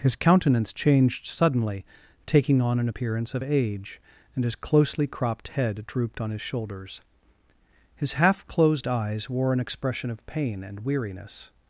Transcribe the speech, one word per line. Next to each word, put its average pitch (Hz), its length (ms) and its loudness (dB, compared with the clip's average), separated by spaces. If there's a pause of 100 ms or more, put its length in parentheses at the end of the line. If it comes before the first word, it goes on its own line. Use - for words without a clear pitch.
His 131 140 2
countenance 156 580 4
changed 135 540 4
suddenly, 117 580 0 (400)
taking 143 340 4
on 120 200 0
an 120 100 0
appearance 113 480 -4
of 127 100 -4
age, 120 560 -2 (360)
and 127 100 0
his 120 100 -2
closely 151 520 2
cropped - 420 -4
head 107 380 -2
drooped 117 340 -4
on 110 100 -2
his 107 120 -6
shoulders; 101 580 -8 (960)
his - 180 -4
half 180 320 2
closed 156 400 2
eyes 110 440 -2
wore 131 240 0
an 127 60 2
expression 123 500 -4
of 113 160 -10
pain 117 360 -4
and 101 180 -10
weariness. 104 680 -6 (200)